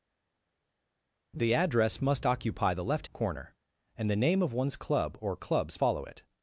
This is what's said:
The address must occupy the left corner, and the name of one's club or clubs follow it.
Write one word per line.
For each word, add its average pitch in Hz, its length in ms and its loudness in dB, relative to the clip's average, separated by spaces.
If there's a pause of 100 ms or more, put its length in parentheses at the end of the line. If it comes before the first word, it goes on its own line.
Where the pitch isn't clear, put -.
(1400)
The 117 160 2
address 120 480 2
must 139 240 2
occupy 107 500 0
the 90 100 -2
left 143 280 -2
corner, 80 420 -4 (440)
and 107 120 0
the 101 60 2
name 165 260 4
of 139 120 0
one's 131 220 0
club 90 440 -2
or 98 160 -2
clubs 90 460 -2
follow 90 300 0
it. - 200 -16 (180)